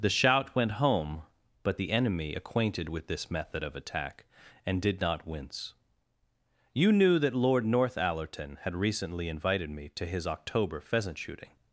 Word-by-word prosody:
The 105 - +3
shout 130 +6 +5
went 120 -3 +3
home, 80 - +1 0.4
but - - -1
the 95 0 -4
enemy 95 -10 +1
acquainted 100 -3 -2
with 80 0 -6
this - - -5
method - - -4
of - - -5
attack, - - -7 0.4
and 95 -1 0
did 100 -2 +1
not 85 -3 -1
wince. 80 -4 -8 1.0
"You 180 - +6
knew 190 -4 +7
that 145 -4 +2
Lord 125 -1 +4
Northallerton 90 - 0
had 95 -2 -5
recently 90 -4 -1
invited 85 +1 -1
me 75 -1 -11
to 85 - -6
his 90 -1 -4
October - - -2
pheasant 100 -8 -2
shooting. - - -10
95 Hz, 160 wpm, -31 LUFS, 80-125 Hz, 1.0 s, knew